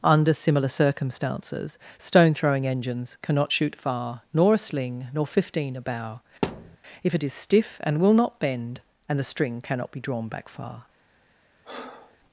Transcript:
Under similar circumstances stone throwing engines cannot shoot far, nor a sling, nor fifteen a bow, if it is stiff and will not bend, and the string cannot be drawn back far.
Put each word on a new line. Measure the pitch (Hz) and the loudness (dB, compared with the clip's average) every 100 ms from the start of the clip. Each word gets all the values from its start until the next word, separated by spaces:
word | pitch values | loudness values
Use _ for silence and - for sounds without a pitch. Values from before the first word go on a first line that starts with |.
Under | 160 156 151 | 6 6 6
similar | 151 - 147 135 | 2 2 2 0
circumstances | - 143 - 131 - 131 - - 139 156 - - - | 2 2 2 -6 -4 -4 -6 -8 -8 -8 -12 -20 -16
stone | - 180 165 | 4 6 8
throwing | 151 151 135 | 4 2 2
engines | 135 131 123 123 123 - | 0 -2 -2 -6 -8 -10
cannot | - 143 147 | 0 2 2
shoot | - 147 | 0 -2
far, | - 135 123 120 120 _ | -2 -4 -4 -6 -10 _
nor | 156 190 | 4 4
a | 214 | 4
sling, | - 147 127 123 127 | 0 -4 -4 -6 -6
nor | 143 151 | -4 0
fifteen | - - 165 139 | 0 0 -4 -4
a | 127 | -6
bow, | 123 117 113 110 _ _ - - - - - - | -6 -6 -8 -12 _ _ -6 -6 -20 -20 -20 -6
if | 180 | -2
it | 160 | -2
is | 143 | -4
stiff | - - 202 - - | -6 2 2 2 -6
and | - 147 | -2 2
will | 196 | 4
not | 220 240 _ | 4 2 _
bend, | 147 123 117 123 _ _ - | -4 -4 -8 -10 _ _ -4
and | 143 | -4
the | |
string | 131 - 139 117 | -2 -2 -4 -4
cannot | - 127 - | -6 -6 -6
be | 135 | -8
drawn | 127 120 113 | -6 -6 -6
back | - - | -10 -12
far. | - 120 120 - _ _ _ _ _ _ _ - - - - - _ _ | -14 -12 -14 -18 _ _ _ _ _ _ _ -18 -16 -16 -18 -20 _ _